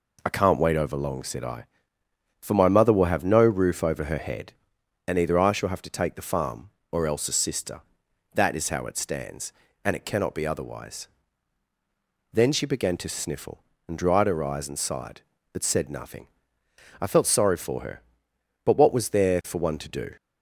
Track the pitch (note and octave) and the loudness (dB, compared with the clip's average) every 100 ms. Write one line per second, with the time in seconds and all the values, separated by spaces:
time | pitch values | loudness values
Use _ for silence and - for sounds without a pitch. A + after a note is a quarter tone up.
0 | _ _ - - G2 C#2 E2 D#2 D2+ D2 | _ _ -6 2 4 4 2 2 -2 -4
1 | C#2+ C2 - B1+ A#1+ A#1 - _ _ _ | -4 -6 -8 -8 -8 -10 -16 _ _ _
2 | _ _ _ _ - G#2 F#2 G2+ A2+ G#2 | _ _ _ _ 0 4 6 8 6 6
3 | F2 E2 F2+ A2 A#2 F#2+ F#2 E2+ E2 D#2 | 4 2 4 6 6 4 0 2 -2 -2
4 | D2 D2+ - A#1 - _ _ _ _ _ | -4 -6 -6 -10 -12 _ _ _ _ _
5 | - F2+ E2+ F2 F#2+ G#2 F#2 F#2 - - | -4 0 2 4 2 2 -4 -6 -10 -4
6 | F2 - - F2+ C#2+ A1+ D#2+ _ _ E2+ | -4 -4 -4 -4 -4 -8 -16 _ _ -4
7 | D#2+ D2 - - - - - - _ _ | -2 -4 -4 -2 -4 -6 -10 -14 _ _
8 | _ _ _ - F#2+ D#2 - C#2 A#1+ - | _ _ _ 0 0 0 -4 -6 -6 -8
9 | - C#2+ G#1 - - _ _ _ G2+ F#2 | -6 -8 -8 -12 -14 _ _ _ -4 -4
10 | - G#2 F2+ - D2+ D#2 B1 A#1 A1 - | -4 -2 -2 -2 -4 -4 -8 -12 -14 -16
11 | - _ _ _ _ _ _ _ _ _ | -16 _ _ _ _ _ _ _ _ _
12 | _ _ _ A2 B2 D3+ C#3+ G2+ F#2+ F2 | _ _ _ 2 4 2 -2 -2 0 -2
13 | F2 - - C#2+ - - _ _ - E2 | -6 -8 -6 -8 -10 -18 _ _ -12 -2
14 | F2 F#2 G#2 E2 C#2+ C#2+ C#2+ C#2+ - C2+ | 2 4 2 0 -4 -6 -8 -8 -6 -6
15 | A1+ - _ _ _ - - G2 C#2+ C#2+ | -8 -16 _ _ _ -6 -2 -2 -2 -8
16 | A#1+ - - _ _ _ _ _ - - | -12 -16 -18 _ _ _ _ _ -20 -8
17 | G2 E3+ - - G2+ F2 - B1+ B1 - | 2 2 4 2 2 0 -4 -8 -8 -14
18 | _ _ _ _ _ _ - A#2 D3+ B2 | _ _ _ _ _ _ 0 6 6 4
19 | G2+ G#2 F#2+ F2+ - F2+ E2 D#2 - C2+ | 0 2 4 2 -2 -4 -2 -4 -8 -10
20 | G#1 - _ _ | -10 -14 _ _